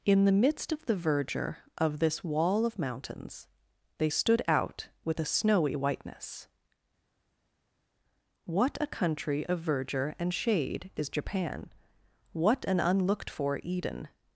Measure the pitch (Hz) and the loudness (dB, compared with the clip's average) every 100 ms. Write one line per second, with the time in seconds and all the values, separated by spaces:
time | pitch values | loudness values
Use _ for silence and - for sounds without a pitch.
0 | - 196 196 196 254 311 - 302 - 196 | 4 6 6 6 4 2 -6 -4 -2 0
1 | 160 143 143 127 123 156 - - 160 151 | 2 2 0 -4 -4 -8 -16 -2 -2 2
2 | 160 - 170 151 170 208 226 214 139 123 | 0 0 -2 0 2 2 0 -2 -4 -4
3 | - - - - - _ _ _ _ _ | -8 -10 -10 -14 -20 _ _ _ _ _
4 | 156 - - 226 - 147 - - - _ | -2 0 4 4 4 0 0 -8 -18 _
5 | 160 160 156 - 214 208 147 135 139 - | -4 -2 -2 0 2 4 2 2 -2 -2
6 | - - - - - _ _ _ _ _ | -8 -14 -14 -14 -18 _ _ _ _ _
7 | _ _ _ _ _ _ _ _ _ _ | _ _ _ _ _ _ _ _ _ _
8 | _ _ _ _ - 170 262 - 294 - | _ _ _ _ -4 0 0 0 -6 0
9 | 170 151 - 143 147 175 165 135 135 139 | 0 0 -2 -2 -2 -2 0 -2 -2 -2
10 | 139 - 180 175 233 202 - - - - | -4 -2 -4 -2 0 0 0 -6 -6 -6
11 | 151 - - 190 175 69 - - _ _ | -4 -4 -2 -2 -2 -6 -10 -18 _ _
12 | _ _ _ 165 175 262 - 185 175 196 | _ _ _ 0 2 2 0 0 2 2
13 | 185 208 - - 143 143 - 180 - - | 2 0 -4 -4 -2 -2 -4 -4 -4 -8
14 | 151 _ _ | -12 _ _